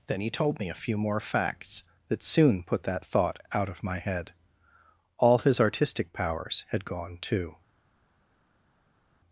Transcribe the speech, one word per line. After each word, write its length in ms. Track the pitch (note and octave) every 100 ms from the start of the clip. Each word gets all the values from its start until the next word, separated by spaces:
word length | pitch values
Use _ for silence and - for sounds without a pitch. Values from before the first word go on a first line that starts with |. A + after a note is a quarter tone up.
| -
Then 140 | G2
he 100 | A2
told 260 | - D3+ D#3
me 120 | F#2
a 140 | -
few 140 | - G#2+
more 220 | G#2+ G#2
facts 640 | - A2+ F2+ - - - - _ _
that 160 | A2
soon 400 | - - D3+ F#2
put 200 | - G#2+
that 220 | - F#2
thought 320 | - G#2 F2 - _
out 160 | A2 G2
of 140 | F#2+
my 160 | F#2+ F2+
head. 340 | G#2 F2+ E2+ _ _ _ _ _ _ _ _ -
All 220 | A#2+ A#2+
his 200 | C#3+ B2
artistic 540 | G#2+ - D3 - -
powers 500 | - F2 D#2+ - - -
had 160 | - -
gone 320 | F2+ F2 F2+
too. 380 | - G2+ E2+ - _ _ _ _ _ _ _ _ _ _ _ _ _ _ _ _ _